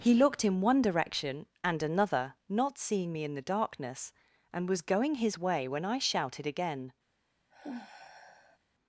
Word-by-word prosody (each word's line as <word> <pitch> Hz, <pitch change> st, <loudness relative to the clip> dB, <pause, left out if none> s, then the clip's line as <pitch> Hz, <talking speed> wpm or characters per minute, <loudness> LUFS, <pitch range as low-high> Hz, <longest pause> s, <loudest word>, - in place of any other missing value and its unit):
He 240 Hz, 0 st, +7 dB
looked 275 Hz, 0 st, +5 dB
in 190 Hz, -3 st, +3 dB
one 250 Hz, +6 st, +6 dB
direction 160 Hz, -, 0 dB, 0.2 s
and 170 Hz, -3 st, +1 dB
another, 155 Hz, -5 st, +1 dB, 0.2 s
not 260 Hz, +7 st, 0 dB
seeing 185 Hz, -5 st, -2 dB
me 155 Hz, -1 st, -4 dB
in 145 Hz, -, -5 dB
the 140 Hz, -, -6 dB
darkness, 145 Hz, -, -4 dB, 0.4 s
and 180 Hz, +1 st, -3 dB
was 190 Hz, -3 st, +1 dB
going 230 Hz, -, +1 dB
his 220 Hz, -7 st, 0 dB
way 170 Hz, -7 st, -1 dB
when 145 Hz, +5 st, -3 dB
I 230 Hz, +6 st, -1 dB
shouted 150 Hz, -, 0 dB
again. 145 Hz, -5 st, -4 dB
180 Hz, 150 wpm, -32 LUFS, 150-215 Hz, 0.4 s, He